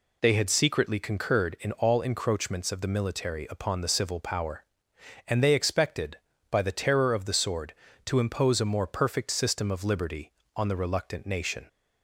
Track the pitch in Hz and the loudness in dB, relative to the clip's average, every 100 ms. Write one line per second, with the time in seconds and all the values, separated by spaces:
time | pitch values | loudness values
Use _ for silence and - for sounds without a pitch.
0 | _ _ 117 107 104 - 147 - 107 107 | _ _ 4 4 2 2 2 2 0 -2
1 | - 101 - 120 87 - 104 - 113 120 | -2 -4 2 2 2 -2 -6 0 2 2
2 | 127 113 - 107 - 92 - 95 95 101 | 0 -2 0 0 -2 -4 -4 -4 -2 0
3 | 98 - 90 80 73 - - 92 85 - | -2 -4 -6 -6 -8 -6 -4 -2 -2 0
4 | 92 87 - 92 80 73 _ _ _ _ | -2 -4 -4 -4 -4 -8 _ _ _ _
5 | - - - 120 139 147 - - 151 - | -20 -20 -2 4 4 4 2 2 0 0
6 | 78 - _ _ _ 107 95 - - 139 | -6 -10 _ _ _ 0 0 -2 2 2
7 | 131 113 98 - 104 85 78 - - - | 2 0 0 -2 0 -4 -6 -16 -20 -14
8 | - 131 117 - 135 120 107 104 92 - | 0 2 2 2 2 4 2 0 -2 0
9 | 135 - - - 123 - 104 92 104 98 | 0 0 -4 -2 -2 -2 -2 -2 -2 -2
10 | 85 78 76 _ _ - 104 92 90 92 | -2 -6 -12 _ _ -4 -2 0 0 -2
11 | - - 98 92 - - - _ _ _ | -2 -10 -4 -4 -4 -6 -12 _ _ _